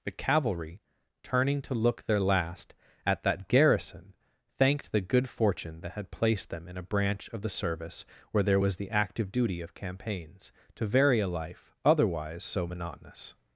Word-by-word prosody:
The - - -4
cavalry, 95 - 0 0.4
turning 135 +3 +1
to 130 - -5
look 120 0 +1
their 105 -2 +2
last 95 -3 0 0.3
at - - +1
that - - 0
garrison, - - +3 0.4
thanked 140 +2 +3
the 105 - +2
good 125 +7 +2
fortune 95 -9 -1
that 90 -1 -8
had 105 -2 -8
placed 110 -2 0
them 85 0 -8
in 90 0 -11
a 90 - -6
branch 100 +1 -1
of 115 - -8
the 110 - -3
service 80 -4 -4 0.3
where 105 - +3
there 100 -1 +4
was 100 -1 +2
the 100 0 -7
active 105 -1 0
duty 110 -8 0
of 85 - -11
campaigns 95 -2 -8 0.2
to - - -3
vary 130 +1 +5
a 100 - 0
life 85 -1 -7
otherwise 80 +1 +3
so 90 -3 -2
monotonous. 85 -2 -9
100 Hz, 175 wpm, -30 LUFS, 85-110 Hz, 0.4 s, vary